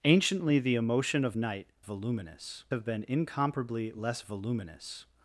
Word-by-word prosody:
Anciently 170 -1 +6
the 130 -2 +3
emotion 125 +5 +2
of 120 -3 -1
night 110 -4 -3
voluminous 105 -3 -7
have 125 -3 -1
been 110 -2 -3
incomparably 130 -6 -1
less 120 +2 -4
voluminous. 100 -4 -7
120 Hz, 125 wpm, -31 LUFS, 110-135 Hz, -, Anciently